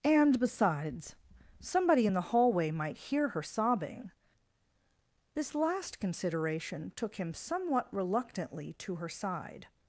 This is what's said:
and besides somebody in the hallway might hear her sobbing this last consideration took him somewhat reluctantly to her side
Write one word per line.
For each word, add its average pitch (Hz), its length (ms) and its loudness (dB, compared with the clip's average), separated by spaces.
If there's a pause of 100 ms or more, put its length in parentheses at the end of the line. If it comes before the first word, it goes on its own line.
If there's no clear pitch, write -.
and 294 360 6
besides 160 760 0 (440)
somebody 339 460 4
in 196 80 4
the 180 80 2
hallway 202 480 4
might 156 280 -4
hear 285 320 0
her 156 120 -4
sobbing 214 720 -2 (1200)
this - 200 -4
last 320 460 -2
consideration 165 960 -4
took 220 200 -6
him 165 180 -6
somewhat 330 580 -2
reluctantly 185 880 -4
to 185 160 -6
her 165 120 -8
side - 600 -8 (200)